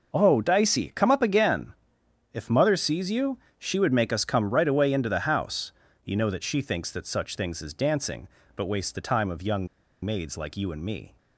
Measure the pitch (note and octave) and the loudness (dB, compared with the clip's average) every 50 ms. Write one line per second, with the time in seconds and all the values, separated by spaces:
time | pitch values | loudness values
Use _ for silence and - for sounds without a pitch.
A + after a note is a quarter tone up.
0 | _ _ - D3+ G#3 F#3+ D3+ A2+ G#2+ - F3+ G#3 G#3+ G#3 - B2+ E2+ C2+ _ - | _ _ 2 4 6 6 6 6 4 4 4 4 4 2 2 0 -2 -4 _ 2
1 | G3+ A3+ C4+ C4+ B3 G#3 F#3 G#3+ A3 F3+ A2 D#2 A1+ - - _ _ _ _ _ | 4 4 4 4 2 2 2 2 4 4 2 0 -4 -10 -16 _ _ _ _ _
2 | _ _ _ _ _ _ - A#2+ - - A#2 C3 E3+ G#3+ G3 E3 - - D3+ F3 | _ _ _ _ _ _ -10 -10 -2 2 4 6 6 6 4 2 2 0 -2 -2
3 | F#3 F3+ G#3+ A#3+ C#4 C#4 C4 - _ _ _ _ - - - F#3+ G3 D#3 B2+ B2 | -2 -2 -2 0 0 -2 -4 -6 _ _ _ _ -6 -2 0 2 4 4 4 2
4 | A#2 - A#2 G#2 - - - B2 G#2+ G2 A2 D3 F3 D3+ C3+ D3 C#3+ C#3+ C3+ C3+ | 2 2 0 -2 -2 0 0 0 2 2 2 2 2 2 2 2 2 2 2 0
5 | B2 A2+ G2+ F2+ - D#3 D#3 A2+ C#2 - - - - - _ _ _ _ _ _ | 0 0 -2 -2 0 0 -2 -2 -2 -4 -8 -8 -8 -10 _ _ _ _ _ _
6 | _ - G2 G#2 A2+ G#2+ F#2 F2 - - - C#3+ C3 - F#2 E2+ E2+ - - F2+ | _ -4 -2 0 0 0 -2 -4 -6 -4 -4 -4 -2 -2 -6 -4 -4 -6 -8 -6
7 | D#2+ - - G#2 D#2 - - - G2+ F2 E2+ - D2+ D2+ D#2+ - C3 D3 D#3 C#3+ | -6 -4 -4 -4 -4 -6 -6 -6 -6 -6 -6 -8 -8 -10 -6 -4 -2 -2 -2 -2
8 | - - C2 A1+ - - _ _ _ _ _ - G2+ F2 G#2 G2+ F2+ - - F#2 | -4 -6 -8 -8 -12 -18 _ _ _ _ _ -8 -4 -2 -2 -2 -4 -4 -6 -8
9 | - - C3 A2+ G#2+ F#2+ E2+ D#2+ F2+ G#2 G#2 G2 F#2 F2+ _ _ _ _ _ _ | -4 -2 0 0 0 -2 -4 -4 -4 -2 -2 -2 -4 -6 _ _ _ _ _ _
10 | F#2 G2+ A2 G2 E2 D2 - E2 D2+ D#2 - G2 G2 F#2 D#2 D2+ E2 G2+ A2 C#2 | -6 -4 -4 -4 -6 -6 -8 -8 -8 -8 -6 -6 -6 -4 -6 -6 -6 -6 -8 -8
11 | G1+ G1+ _ _ _ _ _ | -10 -16 _ _ _ _ _